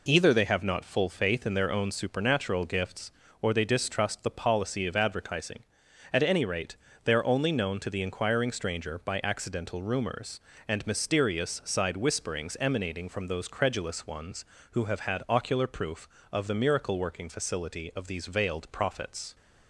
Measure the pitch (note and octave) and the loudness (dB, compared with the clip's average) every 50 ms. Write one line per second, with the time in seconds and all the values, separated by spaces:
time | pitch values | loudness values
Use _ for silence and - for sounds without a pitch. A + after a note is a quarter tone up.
0 | _ - C#3+ F3 F3+ E3 B2 A2 G2+ - G#2+ F#2+ G#2+ G2 F2+ E2 - - - G#2+ | _ 6 6 8 8 8 8 8 6 6 4 2 2 0 0 0 -4 -2 2 2
1 | G2 F2 - - G#2 F#2+ A2+ B2 - A2+ G2 G2 F#2+ F2 F#2+ G2+ G2+ G2 - - | 2 2 2 2 2 2 2 2 0 0 0 2 2 2 0 0 0 -2 -2 -4
2 | - G2 - F#2+ G2+ A#2+ C#3 C#3 - - G2 F2+ F2 E2 - F#2 F2+ - - - | -6 -4 -4 0 2 2 2 2 2 0 0 0 0 0 0 -2 -2 -2 -6 -16
3 | - - _ _ _ - - _ - A2 G#2+ A2+ A2 G2+ B2 B2 - - - - | -16 -16 _ _ _ -20 -10 _ 0 2 4 4 4 4 2 0 0 -2 0 0
4 | G#2+ G#2+ - - - A2+ - - - A#2 A2+ G#2+ F#2+ - - G2+ F#2 F2+ E2+ G#2 | 0 0 0 -4 -4 -6 -6 0 2 2 4 4 2 -2 -2 -2 -2 0 2 2
5 | G#2+ G#2+ G2 F#2+ - - F2+ E2 - - - - - _ _ _ _ _ - - | 2 2 0 -4 -6 -6 -8 -8 -8 -10 -14 -16 -18 _ _ _ _ _ -20 -20
6 | - - - B2+ D3 E3 F#3+ F3 B2+ F#2+ F2 E2+ D#2+ - - - _ - - - | -8 0 2 2 4 4 4 2 2 0 -2 -4 -6 -8 -12 -20 _ -20 -20 -4
7 | _ A#2+ A#2 A#2 - - B2 C3+ D3 E3 E3 B2 G2+ F#2+ G2 G2 - G2+ F#2+ G2 | _ 4 4 4 6 4 2 4 4 2 2 2 2 0 0 -2 -4 -4 -2 -2
8 | F#2+ F#2+ - - A2 G#2 A#2 A#2 A#2+ B2 - - - G2 F2 E2+ E2 D#2 D#2 F2 | -2 -2 -2 0 2 2 2 2 2 0 -2 -2 -4 -4 -4 -4 -6 -6 -8 -6
9 | _ - F#2+ G2 - G2+ G#2 - - G#2 F2+ F2 E2+ - - F2 F#2 G#2 A#2+ C3+ | _ -4 -4 -2 -2 -2 -2 -4 -6 -6 -6 -6 -6 -6 -8 -6 -4 -2 -2 0
10 | A#2 F2+ - - - - - - _ - - - - - G#2+ G#2 F#2+ A2 G#2 - | 0 -2 -4 -8 -10 -12 -14 -14 _ -20 -20 -16 -4 -2 -2 -2 0 -2 -2 -2
11 | - - D#3+ D#3 C#3 A2 F2 E2 F2 - - - - - - A2 F#2+ F#2 F2+ F#2+ | 0 2 4 4 4 4 2 0 -2 -4 -6 -10 -8 -2 0 0 0 0 0 0
12 | A2+ D3+ - - - - D#2+ D2+ D2+ E2+ - - C3+ C3+ C3+ A2+ F#2+ E2 D#2+ F2 | 0 0 0 0 -4 -6 -6 -6 -6 -8 -6 -2 0 0 0 0 -2 -2 -4 -6
13 | F2 F2+ - - F#2 F2+ F#2 F2+ F2 - - - C#3 C3 B2+ G#2+ E2+ E2 E2 - | -8 -6 -6 -6 -4 -2 -2 -4 -4 -6 -2 2 2 2 2 0 -4 -4 -6 -8
14 | - - D#2 D#2 D#2 F2 - - - _ - - - _ - B2 A2+ G#2 G#2+ F#2+ | -10 -10 -10 -10 -10 -10 -12 -14 -16 _ -20 -20 -20 _ -2 -2 0 0 -2 -2
15 | - G#2 F#2+ F#2 - - A2+ B2 - - C3+ B2+ C3 B2 - - G2 D#2+ D#2+ - | -2 -4 -4 -4 0 2 2 2 2 0 0 0 0 -2 -2 -6 -6 -6 -6 -10
16 | - _ _ - - _ - G2+ G2+ G#2 G#2 G#2+ A#2+ C#3+ D3 C3+ - - G2 F2+ | -14 _ _ -20 -14 _ -4 -4 -2 0 0 2 2 2 2 2 0 -2 -2 0
17 | F2+ E2+ - - F2 E2 - F2 - - G2+ F2+ E2+ D#2+ - F2 D#2+ D#2 - F#2+ | -2 -4 -4 -8 -12 -10 -8 -8 -4 -4 -4 -4 -4 -6 -6 -8 -8 -8 -8 -10
18 | F#2 F2+ F#2+ F2 E2 - F2+ G#2+ G#2 F#2 D#2 D#2+ - - - - G2+ F#2 - - | -8 -6 -8 -8 -8 -2 0 2 2 2 0 -4 -8 -10 -2 0 0 0 0 -4
19 | - - - - - - - _ _ _ _ _ _ | -10 -8 -8 -12 -12 -12 -14 _ _ _ _ _ _